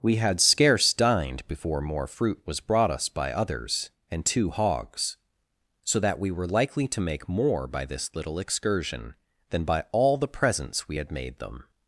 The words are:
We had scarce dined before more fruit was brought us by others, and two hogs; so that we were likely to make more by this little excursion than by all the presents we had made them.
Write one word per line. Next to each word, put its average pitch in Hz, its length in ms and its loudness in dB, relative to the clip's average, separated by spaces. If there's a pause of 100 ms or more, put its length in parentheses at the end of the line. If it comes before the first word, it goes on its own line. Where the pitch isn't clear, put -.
We 113 140 4
had 107 260 2
scarce - 520 6
dined 82 540 2
before 76 340 -4
more 76 260 -4
fruit - 380 -2
was 78 140 -4
brought 110 320 2
us - 180 -4
by 67 220 -2
others, 60 600 -4 (180)
and 82 160 -4
two 107 240 2
hogs; 82 680 -2 (680)
so - 160 0
that 98 200 0
we 98 120 -2
were 87 160 -2
likely 127 400 0
to 113 140 -2
make 80 280 -2
more 92 380 0
by 65 180 -4
this - 300 -8
little 78 240 -4
excursion 82 760 -4 (340)
than 85 140 -2
by 80 280 0
all 135 260 4
the 139 100 -2
presents - 600 -2
we 78 100 -4
had 73 160 -6
made 64 280 -8
them. 58 260 -12 (220)